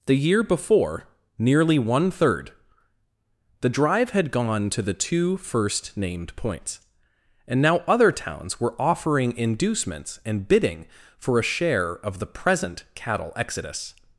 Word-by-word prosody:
The 135 0 +5
year 175 +11 +4
before 410 - +1 0.3
nearly 150 +7 +4
one 130 +8 +2
third 185 - 0 1.1
the 125 - +2
drive 150 - +2
had 195 - +1
gone 110 -4 -1
to 115 - -1
the 100 -3 -2
two 175 - 0
first 115 - -2
named 90 -4 -6
points, - - -7 0.6
and 125 +2 0
now 160 +4 +4
other - - +6
towns 90 +4 -7
were 120 0 -3
offering 145 -5 +1
inducements 115 - -2
and 105 -3 -4
bidding 80 -1 +2 0.3
for 125 -3 +1
a 115 - +1
share 90 - 0
of 100 -3 -8
the - - -6
present 170 - -1
cattle - - -5
exodus. - - -6
125 Hz, 140 wpm, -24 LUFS, 105-170 Hz, 1.1 s, other